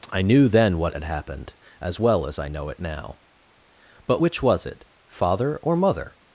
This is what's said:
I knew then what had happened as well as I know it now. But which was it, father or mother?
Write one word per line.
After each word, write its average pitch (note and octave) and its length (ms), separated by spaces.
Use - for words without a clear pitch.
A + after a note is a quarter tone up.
I F#2+ 140
knew B2+ 240
then G#2 320
what D#2+ 140
had D#2 100
happened D2 500
as F2+ 220
well G#2 260
as D2 140
I D2 80
know D2 220
it - 100
now. D#2 400
But B2 160
which E3 220
was A2+ 240
it, - 180
father G2 540
or E3 120
mother? E3+ 420